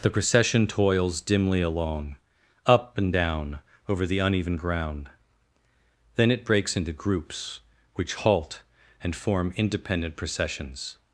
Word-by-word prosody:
The - - +3
procession 115 +1 +4
toils 95 -4 +2
dimly 95 -1 +2
along, 80 -4 -3 0.5
up 125 -1 +5
and 95 -2 +1
down 80 -5 -1 0.3
over 95 -2 0
the 95 +2 -1
uneven 90 -2 +1
ground. 80 -4 -4 1.1
Then 115 +1 +6
it 125 -1 -1
breaks 105 -4 +2
into 85 -4 -2
groups, 90 +1 -5 0.3
which - - -4
halt - - +1 0.4
and 85 -2 -4
form 90 -3 -1
independent 95 -6 -2
processions. 65 +1 -5
90 Hz, 125 wpm, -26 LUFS, 85-100 Hz, 1.1 s, Then